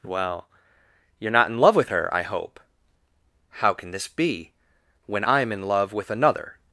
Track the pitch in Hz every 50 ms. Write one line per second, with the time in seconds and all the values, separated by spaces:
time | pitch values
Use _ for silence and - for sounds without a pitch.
0 | - 95 92 92 92 92 87 87 _ _ _ _ _ _ _ _ _ _ _ _
1 | _ _ _ _ 113 107 113 117 117 - 113 117 143 196 220 185 127 - 98 87
2 | 82 85 - 87 87 90 101 87 82 - _ - _ _ _ _ _ _ _ _
3 | _ _ _ _ _ _ _ _ _ _ _ - - 104 95 - - 90 95 98
4 | - - _ - 165 170 113 85 80 _ _ _ _ _ _ _ _ _ _ _
5 | _ - 104 101 101 101 131 139 131 113 107 98 95 98 101 101 101 101 104 104
6 | 95 - 107 113 143 151 - - - - - _ _ _